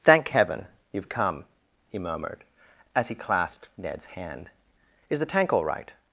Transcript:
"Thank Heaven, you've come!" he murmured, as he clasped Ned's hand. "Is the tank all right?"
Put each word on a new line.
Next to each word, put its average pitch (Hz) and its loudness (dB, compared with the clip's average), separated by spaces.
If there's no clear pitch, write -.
"Thank 156 6
Heaven, 92 2
you've 98 -8
come!" 90 -2
he 104 -8
murmured, 80 -6
as 120 0
he 113 -8
clasped - -2
Ned's 85 -8
hand. 78 -12
"Is 147 -2
the 151 -2
tank 190 2
all 90 2
right?" 69 -6